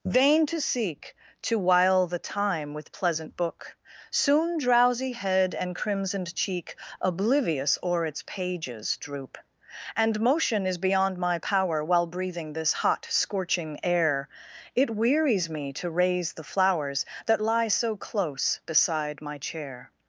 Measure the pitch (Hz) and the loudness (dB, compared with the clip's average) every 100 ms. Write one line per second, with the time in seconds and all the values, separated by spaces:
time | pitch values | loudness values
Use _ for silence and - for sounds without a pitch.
0 | 190 220 277 311 302 330 - 254 208 147 | 2 4 6 4 4 0 -2 -2 -2 -4
1 | - _ - _ - 226 180 180 185 185 | -14 _ -20 _ -2 2 4 6 6 4
2 | 175 175 - 202 202 165 147 147 - - | 2 -2 -4 -2 0 0 -2 -6 -10 -2
3 | 180 160 160 - 170 _ - - - - | 0 0 -6 -2 -4 _ -18 -18 -20 -20
4 | - - - 294 330 339 247 240 247 240 | -8 -2 4 4 4 0 4 6 6 4
5 | 262 233 196 190 185 - 180 175 214 196 | -4 -2 0 2 2 0 -4 -2 -2 -2
6 | 190 196 175 - - 180 - - - - | -2 -2 -4 -4 -2 -4 -6 -16 -16 -2
7 | 190 175 208 285 208 143 147 - 185 175 | -2 2 2 2 2 0 -2 -2 0 0
8 | 160 - - - 180 180 143 113 113 - | 0 -4 -12 -6 -4 -4 -6 -8 -6 -6
9 | - 143 135 - _ _ - - - - | -6 -6 -8 -14 _ _ -18 -14 -8 0
10 | 226 214 226 320 - 220 190 180 190 190 | 0 2 2 2 2 0 0 0 2 2
11 | 190 180 180 170 - 196 185 156 156 175 | 2 0 0 0 0 0 2 0 4 2
12 | 175 180 185 170 156 151 156 - 202 165 | 2 -2 -4 -4 -4 -4 -4 0 0 0
13 | - - - 196 180 - 160 - 180 175 | -2 -4 -2 -2 -2 -4 -4 -4 0 2
14 | 160 139 139 - - - - - 285 214 | 2 0 -4 -16 -20 -20 -4 0 0 2
15 | 233 302 311 202 160 156 139 139 175 160 | 2 2 2 2 0 -4 -6 -4 -2 0
16 | 180 180 165 - 147 - 190 175 143 139 | 2 0 -2 -8 -6 0 2 2 -2 -6
17 | - - - 220 214 226 226 - 233 214 | -8 -8 0 0 2 0 0 0 -2 -4
18 | - 214 170 135 - - - 156 - 156 | -4 -2 -2 -2 -4 -4 -2 0 0 -2
19 | 151 147 151 147 - 165 139 123 127 _ | -4 -6 -8 -6 -8 -8 -8 -10 -14 _